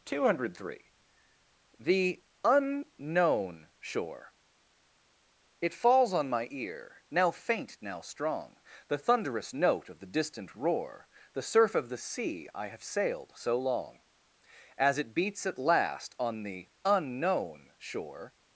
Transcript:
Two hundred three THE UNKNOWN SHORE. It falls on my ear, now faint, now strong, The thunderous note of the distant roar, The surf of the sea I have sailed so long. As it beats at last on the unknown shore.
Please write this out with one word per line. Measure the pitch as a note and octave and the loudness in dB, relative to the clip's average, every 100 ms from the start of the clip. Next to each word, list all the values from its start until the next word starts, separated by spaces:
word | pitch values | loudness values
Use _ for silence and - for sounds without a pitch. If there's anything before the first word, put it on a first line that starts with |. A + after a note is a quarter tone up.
Two | - C#4+ | -6 2
hundred | C4 D#3+ A2+ F2 | 2 2 -2 -4
three | F2+ - _ _ _ _ _ _ _ _ _ _ | -10 -10 _ _ _ _ _ _ _ _ _ _
THE | A#2+ F#3+ F#3 - _ _ | 2 2 2 -2 _ _
UNKNOWN | G#3+ C#4+ C#4 C#4 - - D3 E3+ E3+ A#2+ F#2 E2+ D#2 _ | 4 4 4 -4 -8 -10 0 4 4 4 0 -8 -20 _
SHORE. | - A#2+ E2+ C2 - _ _ _ _ _ _ _ _ _ _ _ _ _ | -6 -4 -4 -10 -16 _ _ _ _ _ _ _ _ _ _ _ _ _
It | E3+ | -6
falls | - A#3+ C4 A#3+ | 2 6 6 4
on | F3+ C#3 | 2 0
my | A#2 B2 | -2 -2
ear, | C#3 G#2 D#2 G1+ - _ | -6 -8 -8 -14 -20 _
now | D#3 F#3 | 2 2
faint, | - - A3+ B2+ - | 0 -4 -4 -4 -12
now | G2+ F2+ | -10 -10
strong, | - - D3+ B2 C2 _ - - _ | -12 -6 -4 -4 -8 _ -20 -20 _
The | C#3+ | -2
thunderous | - A#3+ D#3+ A2+ - | 2 2 2 -4 -4
note | C3 E3+ F#2+ - | 2 4 2 -2
of | E2+ | -16
the | F#2 | -4
distant | C#3+ D3+ - G2 | -2 -2 -6 -12
roar, | G2+ D3+ C#3 D2 - - - - | -4 0 0 -4 -12 -20 -20 -10
The | C3+ | -8
surf | - A3 A3 | 2 4 4
of | F3 A#2+ | 2 -2
the | B2 | -10
sea | - - G#3 F#2 - | -8 -6 -4 -6 -10
I | - G#2 | -10 -10
have | A#2 | -10
sailed | - G3+ F#3 E2+ C2+ | -6 -2 -2 -2 -10
so | - A#2+ B2 | -6 0 0
long. | C3 A#2 D#2+ - _ _ _ _ _ - - | 2 -2 -4 -14 _ _ _ _ _ -20 -20
As | - C#3+ C3+ | 2 2 2
it | A#2+ | -2
beats | D#3+ G3 G3+ | 0 -2 -2
at | F#3+ - | -6 0
last | C3+ E3 F2+ C#2+ - - | 4 4 4 -2 -10 -4
on | A#2+ A2 | -2 -2
the | G#2 F#2 F2+ _ | -6 -8 -12 _
unknown | G3 G3+ C#3+ B2 F3 E3+ F2 D2+ C2+ _ | 2 2 2 -2 0 0 -2 -10 -20 _
shore. | - A2+ D#2 C#2+ A2 _ _ | -8 -8 -6 -10 -14 _ _